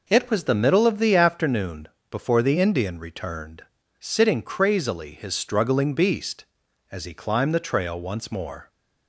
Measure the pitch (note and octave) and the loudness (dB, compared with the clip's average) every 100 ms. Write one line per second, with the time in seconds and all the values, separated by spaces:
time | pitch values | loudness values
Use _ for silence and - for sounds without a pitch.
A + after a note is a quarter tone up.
0 | _ A3+ - G3+ - G#2+ A#2+ F#3+ A#3 G3+ | _ 2 4 -2 2 2 4 4 4 2
1 | A3 F#3 E3+ - D#3 A#2 F#2 D#2 D#2+ _ | 2 4 4 2 -2 0 -2 -6 -14 _
2 | _ A#2 - A#2 B2 D#3 G3 E3+ G2 E2+ | _ -8 2 2 4 2 2 2 -2 -6
3 | E2 - F#2 E2 D#2 D#2+ - _ _ _ | -12 -10 -8 -8 -10 -16 -20 _ _ _
4 | - - G#3+ C3 - - G3 G#3 B2 E2+ | -8 2 2 2 -4 0 0 2 -2 -6
5 | D2+ D2+ G2+ - - G#2 A2+ C3 C#3+ C#3 | -10 -12 -8 -8 -2 0 2 2 0 2
6 | G3 A#2 - - _ _ _ _ _ F#2+ | 0 0 -6 -14 _ _ _ _ _ -12
7 | E2+ D#2+ - A2 C#3+ E3 - G#2+ F2 F2 | -12 -10 -2 0 0 -2 -2 -2 -2 -6
8 | F2 G#2+ - G2+ D#2+ - - _ _ _ | -6 -8 -6 -6 -6 -10 -16 _ _ _